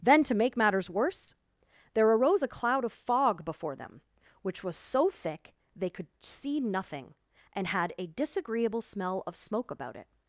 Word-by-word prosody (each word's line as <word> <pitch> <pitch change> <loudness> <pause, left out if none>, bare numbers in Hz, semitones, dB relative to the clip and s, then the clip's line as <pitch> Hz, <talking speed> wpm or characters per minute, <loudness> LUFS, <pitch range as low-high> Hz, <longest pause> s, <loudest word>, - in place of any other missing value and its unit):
Then, 290 +5 +9
to 255 -4 0
make 240 +4 +2
matters 195 -5 +4
worse, 235 - 0 0.6
there 220 0 +6
arose 265 - +6
a - - +1
cloud 250 +2 0
of 235 - -1
fog 245 - +1
before 160 -3 -6
them, - - -15 0.4
which 190 -1 -6
was 180 -3 -4
so 285 +8 +3
thick 165 - -9 0.2
they 185 -2 -3
could 185 -3 -11
see 285 +2 -2
nothing, 190 - -4 0.4
and 195 -2 -3
had 175 -2 0
a 185 - -5
disagreeable 230 - -1
smell 190 -3 -4
of 175 -1 -8
smoke 225 +3 -2
about - - -10
it. - - -17
215 Hz, 175 wpm, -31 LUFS, 185-255 Hz, 0.6 s, Then